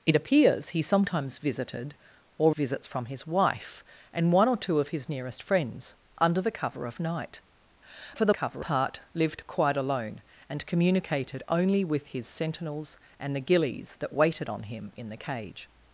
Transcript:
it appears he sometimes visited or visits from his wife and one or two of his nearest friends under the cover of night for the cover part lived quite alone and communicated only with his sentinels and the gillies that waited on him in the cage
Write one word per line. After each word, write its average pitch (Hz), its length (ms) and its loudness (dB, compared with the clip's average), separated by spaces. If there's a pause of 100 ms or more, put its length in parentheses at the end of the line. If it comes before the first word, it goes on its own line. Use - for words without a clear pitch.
it 160 100 4
appears 175 540 4
he 165 120 0
sometimes 180 560 0
visited 127 580 -4 (440)
or 156 120 6
visits 139 360 -2
from 123 180 -6
his 131 200 -10
wife - 580 0 (280)
and 170 200 2
one 196 160 6
or 247 80 2
two 165 240 0
of 139 80 0
his 147 220 -6
nearest 127 320 -6
friends 123 520 -2 (240)
under 170 220 2
the 220 120 0
cover - 340 -6
of 117 140 -8
night 165 420 -6 (760)
for 214 100 2
the 208 80 6
cover 131 340 -2
part 135 420 0 (120)
lived 160 340 0
quite 143 300 2
alone 131 460 -2 (260)
and 147 180 -6
communicated 175 800 2
only 190 380 4
with 151 240 -2
his 123 180 -6
sentinels 156 720 -6 (200)
and 143 160 -4
the 139 60 -2
gillies 156 560 0
that - 160 -8
waited 156 360 2
on 107 140 -6
him 104 340 -10
in 113 140 -10
the 110 60 -10
cage 113 520 -10 (240)